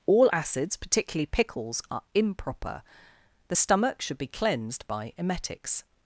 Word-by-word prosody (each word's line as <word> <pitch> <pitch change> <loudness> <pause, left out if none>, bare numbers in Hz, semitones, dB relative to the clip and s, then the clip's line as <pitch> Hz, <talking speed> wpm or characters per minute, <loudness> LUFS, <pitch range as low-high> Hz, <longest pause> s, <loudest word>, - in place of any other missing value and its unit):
All 255 +4 +8
acids, 160 -1 0
particularly 165 -8 +1
pickles, 115 - -1
are - - -5
improper. 205 -2 -1 0.7
The 175 - -2
stomach 205 +8 +4
should 150 - -4
be 140 - -5
cleansed 135 - -2
by 105 +1 -6
emetics. 180 0 -3
175 Hz, 130 wpm, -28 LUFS, 130-210 Hz, 0.7 s, All